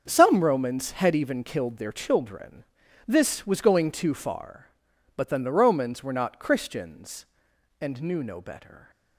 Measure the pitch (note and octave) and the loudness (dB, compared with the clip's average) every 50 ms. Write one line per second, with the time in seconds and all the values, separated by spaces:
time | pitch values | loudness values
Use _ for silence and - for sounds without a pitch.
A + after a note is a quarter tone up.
0 | _ - - - E4+ A4 E4 G3 E3 D#3 C3+ C3+ C3 B2 B2+ C3 - - - - | _ -2 6 6 8 8 8 4 4 4 2 2 0 -2 -4 -4 -6 -8 -4 2
1 | F#3+ F3+ D#3 D3+ D3 B2 C3+ B2 A#2+ - - D3+ B2+ A#2+ A#2 G#2+ G#2+ G#2+ - - | 2 2 2 2 -2 -2 -4 -8 -8 -6 -4 -4 -4 -4 -6 -6 -8 -8 -8 -10
2 | - - C#4 F#3 B2+ G#2 G2 - - - - - - _ _ _ _ _ _ - | 0 0 0 0 0 -4 -12 -16 -16 -18 -20 -20 -20 _ _ _ _ _ _ -16
3 | - - A3+ D#4 D4 - - - - G3+ F#3+ - - G#3+ F#3+ F3 D#3+ D#3 - - | -6 2 4 4 4 4 -2 -6 -4 -4 -4 4 4 4 4 6 2 0 -4 -2
4 | - D#3+ C3+ - - A#2 E2+ D#2+ - - - - - _ _ _ _ _ _ _ | -2 -2 -2 -2 -6 -8 -8 -8 -10 -16 -18 -20 -20 _ _ _ _ _ _ _
5 | _ _ _ - C3 - D3 C3+ B2+ B2+ C#3 F#3+ B3 B3 G3 D3 B2+ A#2+ A#2+ - | _ _ _ -6 -4 -4 -4 -4 -2 0 2 4 4 4 4 2 -2 -4 -6 -8
6 | - C3+ C3 B2+ B2 A2+ - _ - - D4 - - - - A2+ F2 E2 D2+ - | -8 -6 -4 -4 -4 -4 -6 _ 0 0 0 0 0 -8 -10 -10 -10 -10 -16 -20
7 | - - - - - _ _ _ _ _ _ _ _ _ _ _ D#3 C#3+ C3+ B2 | -18 -16 -16 -18 -18 _ _ _ _ _ _ _ _ _ _ _ -8 -8 -6 -6
8 | D#3 E3+ F3+ E3 C3+ G#2+ F2+ F2+ F#2 - D2+ - - - - - - _ _ _ | -4 -4 -4 -4 -4 -6 -10 -12 -12 -14 -16 -16 -18 -20 -20 -20 -20 _ _ _
9 | _ _ _ | _ _ _